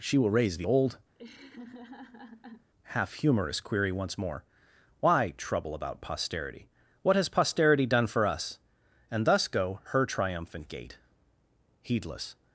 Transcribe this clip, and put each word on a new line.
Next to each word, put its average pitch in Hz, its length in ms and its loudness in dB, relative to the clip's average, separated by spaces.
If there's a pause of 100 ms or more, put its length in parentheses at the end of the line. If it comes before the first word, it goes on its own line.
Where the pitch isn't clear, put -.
She - 160 2
will 113 140 6
raise 107 260 4
the 87 80 -4
old, 127 340 2 (1900)
half - 300 -4
humorous 104 480 2
query 101 320 0
once 92 240 -4
more:' 85 260 -6 (560)
Why 143 380 2
trouble 80 360 -4
about 69 280 -8
posterity; - 640 -8 (360)
what 190 120 4
has 190 140 0
posterity 151 560 4
done 120 220 4
for 107 200 2
us - 320 -6 (500)
and 110 160 -2
thus 196 220 4
go 98 320 -2 (140)
her 131 140 2
triumphant 87 600 -4
gait 64 280 -12 (840)
heedless 92 520 -4 (200)